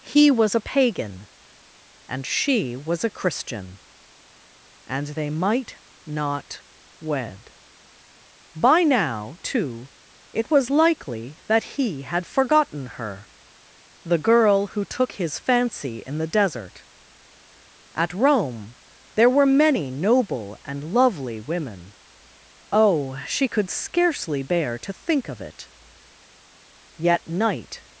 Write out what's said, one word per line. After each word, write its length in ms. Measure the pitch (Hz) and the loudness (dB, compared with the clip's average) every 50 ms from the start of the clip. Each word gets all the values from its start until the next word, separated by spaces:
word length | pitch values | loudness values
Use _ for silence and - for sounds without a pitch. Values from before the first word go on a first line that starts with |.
| _ | _
He 280 | - - 294 294 294 | 4 6 6 8 8
was 240 | 269 226 220 208 - | 6 6 4 4 2
a 120 | 226 - | 0 -2
pagan 600 | - - 285 262 247 190 - 117 101 92 92 104 - - _ - - - - - - - - - _ - - - - | 0 2 2 2 2 2 -2 -8 -8 -10 -12 -16 -18 -20 _ -20 -20 -20 -20 -20 -20 -20 -20 -20 _ -20 -20 -10 -8
and 160 | - 135 135 | -8 -6 -4
she 500 | - - - - 285 269 226 151 123 120 | -4 -4 -2 0 0 0 0 0 -2 -6
was 300 | 131 147 156 170 165 - | -6 -4 -4 -2 -2 -2
a 40 | 220 | -4
Christian, 720 | - - - 180 - - - - 127 104 95 92 92 - - - - - - - - - - - - - - - - - - - - - - | -4 -2 -2 -2 -2 -2 -8 -8 -8 -8 -10 -12 -16 -18 -20 -20 -20 -20 -20 -20 -20 -20 -20 -20 -20 -20 -20 -20 -20 -20 -20 -20 -20 -20 -10
and 220 | - 127 139 147 | -6 -6 -6 -6
they 220 | 143 147 156 151 147 | -4 -4 -4 -4 -2
might 480 | 151 160 175 202 226 262 240 - - - - - - - - | -2 -2 0 0 0 0 -2 -6 -16 -20 -20 -20 -20 -20 -12
not 580 | 156 151 151 151 143 143 143 - - - - - - - - - - - - | -8 -4 -4 -2 -2 -4 -4 -6 -12 -18 -18 -18 -20 -20 -20 -20 -20 -20 -12
wed. 520 | 160 156 147 135 120 104 95 98 - - - - - - - - - - - - - - - - - - - - - - - | -6 -4 -4 -4 -4 -6 -10 -16 -20 -20 -20 -20 -20 -20 -20 -20 -20 -20 -20 -20 -20 -20 -20 -20 -20 -20 -20 -20 -20 -16 -6
By 300 | 160 175 254 302 349 349 | 2 4 4 4 4 4
now, 540 | 302 269 220 170 139 117 107 104 113 156 - | 2 2 2 0 -2 -4 -6 -8 -10 -12 -10
too, 480 | - - - 247 170 131 117 113 127 - - _ - _ - - - - - | -10 -4 -2 -2 -2 -2 -6 -10 -12 -16 -20 _ -20 _ -20 -20 -20 -6 -6
it 180 | - 226 - | -6 -2 4
was 180 | 311 277 254 240 | 4 4 4 4
likely 720 | 277 302 320 330 320 - - - 120 113 113 131 156 - - | 2 2 4 2 2 -2 -4 -8 -6 -6 -8 -10 -14 -16 -2
that 320 | - 220 226 - - - - | 0 0 0 0 -2 -4 -2
he 220 | 269 220 156 135 | -2 -2 -2 -6
had 240 | 135 123 160 180 185 | -6 -4 -4 -4 -4
forgotten 600 | - - 269 269 247 302 302 294 - - 147 131 120 - | 0 0 0 2 4 4 4 4 2 -4 -8 -8 -8 -8
her, 320 | - 120 107 98 98 107 - - - - - - - - - - - - - - - - | -8 -8 -8 -8 -10 -14 -20 -20 -20 -20 -20 -20 -20 -20 -20 -20 -20 -20 -20 -20 -18 -2
the 140 | 165 170 | 0 0
girl 500 | 160 151 220 233 233 226 208 202 196 202 | 0 4 4 4 6 6 6 4 2 0
who 160 | 196 - 208 202 | -2 -4 -4 -4
took 300 | - - - 254 - - | -4 -2 -2 -2 -2 -2
his 260 | - 180 156 - - | -6 -4 -4 -4 -4
fancy 640 | - - 247 240 247 233 - - - 127 113 113 - | 0 2 2 2 2 0 -4 -6 -8 -8 -8 -8 -8
in 120 | - 143 | -6 -4
the 160 | 156 160 160 - | -4 -4 0 2
desert. 500 | 214 202 175 - 123 98 90 - - - - - - - - - - - - - - - - - - - - - - - - - | 2 2 2 0 -6 -12 -12 -16 -20 -20 -20 -20 -20 -20 -20 -20 -20 -20 -20 -20 -20 -20 -20 -20 -20 -20 -20 -20 -20 -20 -12 -4
At 180 | - 170 175 175 | -4 -4 -4 0
Rome 640 | 185 240 285 294 233 165 131 120 110 104 110 123 - - - - - - - - | 0 2 4 4 2 0 -2 -4 -8 -10 -12 -16 -20 -20 -20 -20 -20 -20 -6 2
there 140 | - 226 247 | 4 4 6
were 320 | 254 285 277 269 269 277 | 6 6 4 6 4 4
many 300 | 302 311 277 202 147 131 | 4 4 2 2 -2 -4
noble 680 | 131 139 165 208 240 262 233 - 151 120 104 98 104 - - | -4 -2 2 4 4 4 2 0 -4 -4 -4 -8 -10 -12 -10
and 180 | - 139 143 143 | -8 -8 -8 -6
lovely 560 | 160 185 240 262 254 196 147 131 123 113 110 | -2 2 4 4 4 2 -2 -6 -6 -6 -8
women, 560 | 110 131 165 175 156 120 101 90 85 98 - - - - - - - - - - - - - - - - | -6 -4 -4 -4 -4 -6 -10 -12 -16 -18 -20 -20 -20 -20 -20 -20 -20 -20 -20 -20 -20 -20 -20 -20 -8 0
oh! 480 | - 214 220 208 180 151 139 135 131 131 131 | 4 4 6 6 4 2 0 -4 -6 -8 -8
she 200 | - - - 269 | -6 -2 0 0
could 220 | 247 - 220 196 185 | 0 0 -2 -2 -2
scarcely 720 | - - - - - 349 349 349 285 - - - 147 139 | -4 -8 -8 -4 0 2 2 2 0 -2 -4 -4 -2 -4
bear 380 | 135 135 175 175 151 123 117 120 | -2 0 0 0 0 -2 -4 -6
to 120 | - - | -8 -10
think 380 | 196 - - - 320 277 - - | -12 -8 -2 -2 -2 0 -2 -4
of 100 | 123 104 | -10 -10
it. 280 | 92 78 - - - - - - - - - - - - - - - - - - - - - - - - - - - - - | -10 -12 -12 -16 -20 -20 -20 -20 -20 -20 -20 -20 -20 -20 -20 -20 -20 -20 -20 -20 -20 -20 -20 -20 -20 -20 -20 -20 -20 -20 -10
Yet 280 | - 156 170 170 165 _ | 0 2 2 2 2 _
night 560 | - 165 180 220 220 175 120 - - - - - - - - | -6 -4 -2 0 0 -2 -4 -8 -12 -16 -18 -18 -20 -20 -20